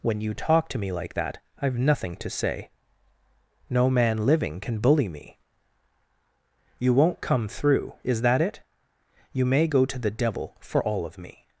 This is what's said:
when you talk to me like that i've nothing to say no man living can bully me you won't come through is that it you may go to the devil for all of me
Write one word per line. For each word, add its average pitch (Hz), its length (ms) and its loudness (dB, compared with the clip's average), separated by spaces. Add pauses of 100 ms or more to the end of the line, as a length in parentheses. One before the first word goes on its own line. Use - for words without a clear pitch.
when 107 200 -2
you 107 120 -2
talk 160 360 0
to - 80 -6
me 101 140 -2
like 87 220 -6
that 80 260 -6 (200)
i've 127 180 -2
nothing 123 400 0
to - 120 -8
say 95 420 -4 (960)
no 123 200 2
man 113 360 2
living 113 340 0
can 113 200 -4
bully 127 280 2
me - 300 -14 (1400)
you 123 140 4
won't 151 280 4
come 120 260 0
through - 460 0 (100)
is 113 180 -2
that 123 200 2
it 190 200 -4 (720)
you 127 140 0
may 139 220 2
go 139 180 4
to 131 140 -8
the 120 120 -2
devil 110 480 -4
for - 240 -2
all 104 220 -2
of - 120 -10
me - 300 -16 (120)